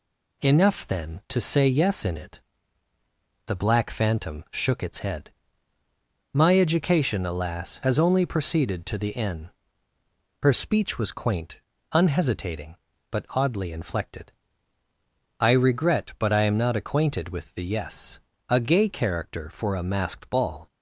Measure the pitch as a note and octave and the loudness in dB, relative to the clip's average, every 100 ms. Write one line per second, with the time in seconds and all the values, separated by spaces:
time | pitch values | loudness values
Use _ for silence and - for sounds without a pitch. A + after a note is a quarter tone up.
0 | _ _ _ _ C#3+ D3 G3+ - - E2+ | _ _ _ _ 4 6 4 2 -6 -6
1 | D#2+ E2 _ A#2+ - C#3+ C#3 C3 F#3 - | -6 -10 _ -4 0 2 4 4 2 0
2 | F#2+ D#2 - - _ _ _ _ _ _ | -2 -4 -10 -20 _ _ _ _ _ _
3 | _ _ _ _ - G2+ G#2 A#2 - - | _ _ _ _ -8 -2 2 2 2 -2
4 | A2 A2 - D2+ - - - B2 F2+ - | 0 0 -4 -10 -10 -4 -2 -2 -4 -4
5 | G2+ D#2+ - _ _ _ _ _ _ _ | -6 -6 -10 _ _ _ _ _ _ _
6 | _ _ _ C3+ E3 F#3 F3 D#3+ - F3 | _ _ _ 2 4 4 4 2 2 2
7 | C#3 G2 F2+ F2+ F2 E2+ - - C3 B2+ | 2 -2 -2 -2 -4 -4 -8 -2 0 4
8 | E3+ F#3 F3+ E3 - D#3+ A#2+ F2+ - G2+ | 4 2 2 0 0 0 0 -2 -4 -4
9 | G#2 B2 G#2+ E2 E2 _ _ _ _ _ | -4 -2 -4 -4 -10 _ _ _ _ _
10 | _ _ _ _ C#3+ B2+ - G#3+ G3+ - | _ _ _ _ 2 2 2 0 0 -2
11 | G#2 - B2 F2+ F2 - _ _ _ D#3+ | -4 -2 -2 -2 -6 -18 _ _ _ 2
12 | F3+ C#3+ C#3+ G2+ F#2 D#2 D2+ E2 _ _ | 4 4 0 0 -4 -8 -10 -18 _ _
13 | _ G#2+ - C3 C#3 A2 F#2 D#2+ - A2 | _ -6 -4 -2 -2 -2 -6 -6 -4 -6
14 | - - - _ _ _ _ _ _ _ | -6 -12 -18 _ _ _ _ _ _ _
15 | _ _ _ _ A2+ B2+ B2+ A#2 E3 C3 | _ _ _ _ 2 4 4 2 0 0
16 | - - G#2+ G#2 G#2+ G#2+ A#2+ A#2 - C#3+ | -4 -4 2 4 4 2 0 -2 -2 0
17 | D#3 F#2+ D#2+ F2 - - F2+ G#2+ E2+ - | 0 -2 -6 -8 -8 -8 -4 -4 -4 -8
18 | - - _ _ - B2 A#2+ F3 G#3+ - | -10 -12 _ _ -2 -2 2 2 2 0
19 | A2 E2+ D#2 E2+ E2 - A2 F#2+ F2+ G2 | -2 -2 -6 -10 -10 -4 -2 -2 -2 -2
20 | F#2 - - B2+ G2+ D#2 - _ | -2 -6 -2 -2 -2 -6 -18 _